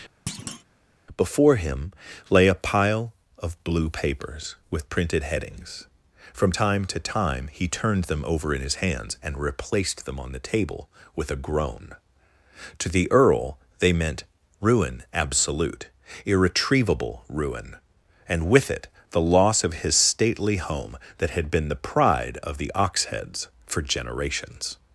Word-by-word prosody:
Before 145 -1 +5
him 80 - -5 0.4
lay 95 -1 +8
a 95 - +5
pile 105 +4 +1 0.3
of 85 0 -9
blue 85 -1 -1
papers 75 -4 -6
with - - -5
printed 85 -2 -1
headings. - - -7 0.5
From 100 -2 +2
time 100 +2 +1
to - - -4
time 65 +2 -2
he 90 - -3
turned 95 +1 0
them 75 -2 -4
over 75 -2 -1
in 65 - -4
his 70 +3 -2
hands 90 -11 -3
and 75 -2 -7
replaced 75 -1 -3
them 65 - -9
on 65 -1 -11
the 65 - -10
table - - -4 0.3
with - - -5
a 75 - -3
groan. 75 0 -5 0.8
To - - -2
the 90 -2 +1
earl 70 +2 +5 0.2
they 90 - +5
meant 80 -3 -2 0.4
ruin 95 - +2
absolute, 70 -1 +1 0.4
irretrievable 100 +6 +2
ruin, 75 0 -6 0.5
and 85 -1 -1
with 135 +3 +6
it - - -5 0.2
the 85 - +1
loss 95 +6 +5
of 90 -1 -1
his 80 - +2
stately 105 -2 +4
home 85 - -6 0.2
that - - -2
had 80 -4 -3
been 80 -3 0
the 75 - -2
pride 60 0 +1
of - - -8
the - - -5
Oxheads - - -1 0.2
for - - -2
generations. 70 +1 -4
85 Hz, 140 wpm, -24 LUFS, 75-95 Hz, 0.8 s, lay